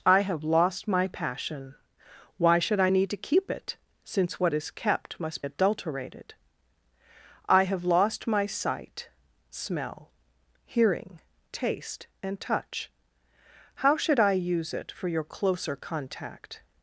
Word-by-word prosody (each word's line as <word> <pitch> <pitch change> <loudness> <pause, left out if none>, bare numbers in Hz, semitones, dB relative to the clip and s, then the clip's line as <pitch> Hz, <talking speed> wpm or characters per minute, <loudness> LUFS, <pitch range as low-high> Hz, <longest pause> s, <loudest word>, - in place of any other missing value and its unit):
I 190 +1 +8
have 185 -6 -3
lost 170 +6 +3
my 185 -2 +3
passion: 135 -3 -6 0.6
why 170 0 +6
should 200 +4 +1
I 185 -1 +5
need 190 0 +3
to 205 - -3
keep 370 - +2
it - - -5 0.3
Since 185 -4 -1
what 175 -3 +3
is 150 0 -2
kept 210 -4 -2
must 160 -1 -5
adulterated? 145 -3 -2 1.1
I 190 - +8
have 190 -2 -2
lost 180 +7 +3
my 210 -3 +2
sight, 480 - -4 0.4
smell, - - -6 0.6
hearing, 190 -7 +1 0.3
taste - - -4 0.2
and 195 0 -4
touch: - - -3 0.9
How 280 +3 +5
should 300 -6 +2
I 200 -2 +6
use 175 -3 -1
it - - -6
for 180 - -5
your 160 -2 -1
closer 180 -4 -1
contact? 145 0 -8
185 Hz, 130 wpm, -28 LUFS, 165-200 Hz, 1.1 s, I